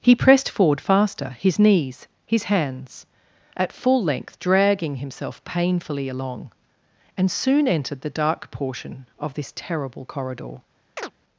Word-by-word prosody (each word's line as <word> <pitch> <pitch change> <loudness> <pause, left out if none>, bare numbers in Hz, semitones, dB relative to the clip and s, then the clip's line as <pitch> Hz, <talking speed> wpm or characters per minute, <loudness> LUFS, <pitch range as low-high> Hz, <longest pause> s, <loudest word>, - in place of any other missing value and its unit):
He 245 0 +8
pressed 270 +2 +6
forward 150 -8 +2
faster 195 - +1
his 190 -2 +1
knees, 180 -12 +4 0.2
his 225 -2 0
hands, 135 - -2 0.5
at 185 0 -1
full 255 -2 +2
length, 150 -7 -4
dragging 190 -5 +2
himself 135 +1 -9
painfully 175 -6 -2
along, 130 -1 -7 0.7
and 185 0 +2
soon 275 +5 +2
entered 145 - -1
the 150 - -5
dark 155 +3 -2
portion 130 -1 -8
of 150 -2 -6
this 145 -2 -7
terrible 135 -6 -6
corridor. 130 - -8
155 Hz, 130 wpm, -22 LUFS, 135-195 Hz, 0.7 s, He